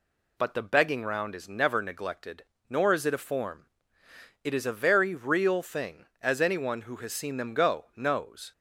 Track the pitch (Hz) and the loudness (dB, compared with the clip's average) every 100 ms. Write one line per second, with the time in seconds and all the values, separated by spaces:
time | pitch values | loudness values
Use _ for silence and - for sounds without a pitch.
0 | _ _ _ _ 120 120 107 139 160 131 | _ _ _ _ -2 -2 2 4 4 0
1 | 107 107 104 92 98 101 143 117 98 87 | -2 -4 -4 -8 -10 0 2 2 -2 -6
2 | 95 87 - 82 - _ _ 135 202 175 | -8 -8 -12 -14 -20 _ _ 0 2 2
3 | 147 139 - 139 104 76 _ _ _ _ | 0 -2 -4 -4 -4 -8 _ _ _ _
4 | _ - - _ 147 135 123 110 156 202 | _ -20 -20 _ -4 -2 -2 0 4 4
5 | 190 160 120 170 190 185 - 151 107 80 | 4 -2 0 2 4 2 -2 -6 -6 -8
6 | - _ 127 131 170 185 131 117 113 120 | -20 _ 0 2 2 2 -2 -4 -6 -10
7 | 117 - 147 131 120 113 165 82 - - | -8 -6 -6 -6 -4 2 2 2 -8 -4
8 | 139 131 78 - - _ | 0 0 -4 -16 -18 _